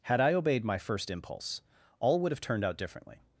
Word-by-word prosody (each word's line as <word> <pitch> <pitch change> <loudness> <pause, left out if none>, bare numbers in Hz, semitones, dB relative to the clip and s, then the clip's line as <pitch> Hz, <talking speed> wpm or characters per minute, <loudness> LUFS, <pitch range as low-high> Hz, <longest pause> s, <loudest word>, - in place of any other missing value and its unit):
Had 125 +1 +3
I 130 - +7
obeyed 150 -10 +3
my 100 -3 +1
first 100 0 -3
impulse, 90 -3 -6 0.4
all 175 - +5
would 175 -1 +1
have 150 - -3
turned 110 -4 -1
out - - -1
differently." - - -10
120 Hz, 210 wpm, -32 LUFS, 100-150 Hz, 0.4 s, I